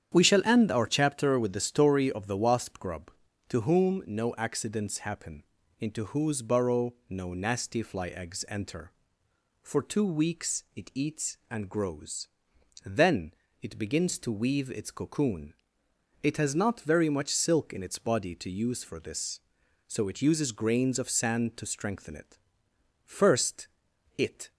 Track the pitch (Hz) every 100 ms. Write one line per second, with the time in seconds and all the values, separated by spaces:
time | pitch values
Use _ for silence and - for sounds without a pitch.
0 | _ 175 180 202 214 240 208 120 110 -
1 | 143 - 143 131 107 98 - - 147 139
2 | 135 107 101 98 117 123 - - 95 78
3 | - _ _ _ _ 123 110 175 185 190
4 | - 104 120 - 113 - 113 110 104 -
5 | 104 101 90 76 _ _ _ _ 113 113
6 | 107 143 156 139 113 123 123 120 120 _
7 | _ 95 90 90 104 123 - 117 107 95
8 | 90 76 87 - - 104 98 85 85 _
9 | _ _ _ _ _ _ - 147 - 208
10 | 202 151 165 170 - - _ - - 131
11 | 151 156 - - _ 113 98 104 95 76
12 | - - - _ _ _ _ - 95 101
13 | 175 123 78 _ _ _ 110 104 107 147
14 | 175 - - 104 123 143 131 107 - -
15 | 90 - 139 87 73 _ _ _ _ _
16 | _ _ 147 147 147 147 220 233 147 170
17 | 160 139 139 - - 165 - 101 92 -
18 | - 113 92 87 95 92 117 123 - 82
19 | 80 73 - - _ _ _ _ _ -
20 | 98 95 139 160 139 107 110 120 131 127
21 | 120 - 117 117 117 - 104 - 104 95
22 | - 76 - - _ _ _ _ _ _
23 | _ - 196 127 - - - _ _ _
24 | _ - 113 _ -